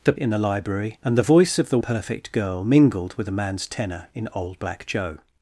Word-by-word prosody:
The - - +4
in 125 -7 -1
the 105 - 0
library, 105 +1 -3
and 120 -2 +1
the - - +6
voice 170 +3 +6
of 165 - +1
the 130 -4 +2
perfect 115 -3 -5
girl 95 -4 -3
mingled 120 -9 +5
with 105 -2 -4
a 95 - -4
man's 95 -2 -4
tenor 90 -8 -7
in 115 -2 -7
"Old 90 -1 -8
Black - - -8
Joe." - - -4
105 Hz, 220 wpm, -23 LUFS, 95-120 Hz, -, the